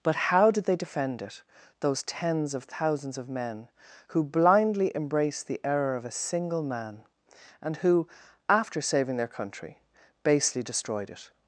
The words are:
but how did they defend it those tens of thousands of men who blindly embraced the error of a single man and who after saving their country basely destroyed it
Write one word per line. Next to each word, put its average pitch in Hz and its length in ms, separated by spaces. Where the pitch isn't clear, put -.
but 160 120
how 196 360
did 208 140
they 185 100
defend 135 460
it 101 220
those 139 240
tens 156 500
of 127 100
thousands 143 540
of 127 120
men 120 380
who 160 160
blindly 190 720
embraced 151 520
the - 160
error 143 320
of 120 100
a 117 60
single 170 520
man 113 380
and 156 160
who 175 300
after 208 340
saving 131 360
their 117 100
country - 520
basely 143 400
destroyed 107 460
it - 220